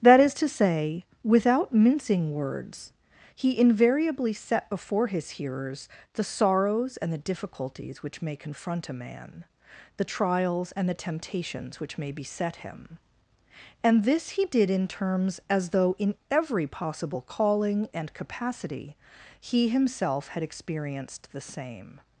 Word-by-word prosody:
That 250 +2 +12
is 275 0 +7
to 310 - +1
say, 175 - +1 0.2
without 235 +4 +5
mincing 220 - +4
words, 145 -2 -6 0.4
he 260 -3 +1
invariably 245 +2 +5
set 225 +2 -2
before 205 +3 -1
his 175 -8 -5
hearers 135 -1 -7 0.3
the 215 - 0
sorrows 205 +5 +2
and 165 0 -3
the 160 - -5
difficulties 150 -6 -7
which 145 0 -9
may 155 -3 -4
confront 160 +4 -7
a - - -6
man, 125 +7 -13 0.5
the 200 - 0
trials 180 -3 0
and 190 -2 -1
the 180 - -2
temptations 165 -6 -7
which 155 +1 -8
may 145 -3 -5
beset 155 +4 -6
him. 165 - -15 0.9
And 230 -2 +6
this 300 +8 +2
he 390 0 +1
did 225 - +3
in 190 0 +1
terms 185 0 -2
as 190 -3 +2
though, 185 0 +3
in 205 0 0 0.2
every 275 - +2
possible 155 -2 -6
calling 210 0 +1
and 160 -2 -6
capacity, 175 - -7 0.4
he 240 -1 +2
himself 245 - 0
had 170 - -6
experienced 150 -4 -7
the 140 - -10
same. 125 -6 -13
185 Hz, 140 wpm, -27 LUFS, 155-230 Hz, 0.9 s, That